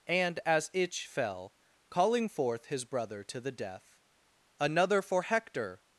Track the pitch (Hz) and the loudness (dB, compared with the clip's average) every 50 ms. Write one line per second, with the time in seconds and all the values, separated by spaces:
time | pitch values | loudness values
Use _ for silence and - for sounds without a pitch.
0 | _ - 170 185 180 175 170 - - 165 160 160 156 - - 185 180 175 - - | _ 0 0 2 2 0 -2 -2 0 2 2 2 2 0 0 0 0 0 -2 -10
1 | - - - 156 123 104 95 92 92 101 _ _ _ _ _ _ _ _ - 180 | -10 -6 -4 -2 -2 -2 -4 -6 -12 -14 _ _ _ _ _ _ _ _ 2 4
2 | 180 214 240 240 226 208 - - 139 120 117 117 - - 151 131 123 - 139 123 | 4 4 4 2 0 -2 -2 0 0 0 0 -2 -6 -6 -6 -6 -6 -4 -4 -4
3 | 113 101 107 101 98 - - 131 117 135 127 110 113 95 92 101 _ - _ _ | -2 -4 -8 -10 -10 -8 -10 -6 -6 -6 -6 -6 -8 -8 -8 -12 _ -20 _ _
4 | _ _ _ _ _ _ _ _ _ _ _ _ 147 151 156 170 185 185 208 196 | _ _ _ _ _ _ _ _ _ _ _ _ -2 2 4 4 4 4 4 0
5 | 185 - 185 180 170 - 226 226 - - - 139 110 95 90 - _ _ _ | 2 2 0 0 2 2 0 0 0 -4 -6 -6 -6 -6 -8 -14 _ _ _